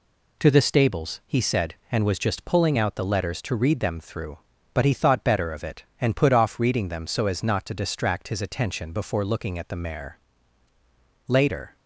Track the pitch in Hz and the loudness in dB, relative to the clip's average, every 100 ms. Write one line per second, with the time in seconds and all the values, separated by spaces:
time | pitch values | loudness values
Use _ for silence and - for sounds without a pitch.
0 | _ _ _ _ 156 139 - 147 139 85 | _ _ _ _ 6 6 4 4 4 0
1 | 80 - _ 135 - 104 85 - _ 117 | -8 -12 _ -2 0 -2 -2 -8 _ 0
2 | 104 95 113 - - 180 165 135 107 - | 0 0 -2 -4 0 2 2 2 0 -2
3 | 98 101 87 87 - 113 131 147 92 82 | -2 0 0 -6 -4 0 2 2 -2 -4
4 | - 85 78 71 _ _ _ - 139 - | -10 -10 -10 -12 _ _ _ 2 2 4
5 | 147 127 - 101 82 78 80 - _ _ | 2 2 2 0 0 -6 -10 -12 _ _
6 | 120 - 147 123 110 - 117 123 92 82 | -4 2 4 4 2 2 0 0 -2 -6
7 | 85 - 104 87 110 101 - 95 101 - | -6 -2 -2 -2 -2 -2 -4 -6 -6 -2
8 | 110 87 - 98 98 - 117 - 82 98 | -2 -2 -4 -6 -6 -4 -4 -4 -6 -6
9 | - 107 98 110 107 87 - 87 85 78 | -2 -2 0 -2 -4 -6 -6 -6 -6 -8
10 | 71 - _ _ _ _ _ _ _ _ | -12 -16 _ _ _ _ _ _ _ _
11 | _ _ - 127 143 76 67 _ | _ _ 0 2 2 -2 -10 _